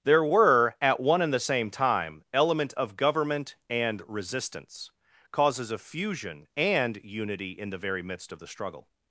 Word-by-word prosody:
There 160 - +6
were, 150 - +6
at 135 -2 +4
one 155 +7 +3
and 165 -3 +1
the 125 - +2
same 120 -4 0
time, 85 - -1
element 150 -3 +2
of 100 - -4
government 150 0 0
and 115 -3 -1
resistance, 105 +3 -7 0.4
causes 135 -5 +1
of 110 - -5
fusion 155 - -7
and 145 - +2
unity 105 -2 -7
in 100 +2 -10
the 95 - -7
very 95 0 -4
midst 90 0 -10
of - - -13
the - - -17
struggle. - - -10
120 Hz, 165 wpm, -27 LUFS, 100-150 Hz, 0.4 s, There